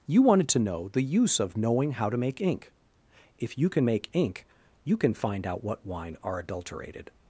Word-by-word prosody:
You 250 - +6
wanted 195 - +6
to 130 - +5
know 95 -5 -2
the 130 - 0
use 200 - +3
of 95 +3 -3
knowing 120 +6 +1
how 110 -5 -2
to 120 - -2
make 130 +2 -2
ink. 180 -6 -2 0.7
If - - -7
you 165 +7 +3
can 165 -8 +1
make 110 -3 0
ink 180 +2 -1 0.4
you 215 - +2
can 115 - +2
find 100 -4 -4
out 90 -1 -5
what 105 +1 -6
wine 85 -3 -9
are 95 -1 -5
adulterated." 90 0 -10
115 Hz, 205 wpm, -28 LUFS, 95-150 Hz, 0.7 s, You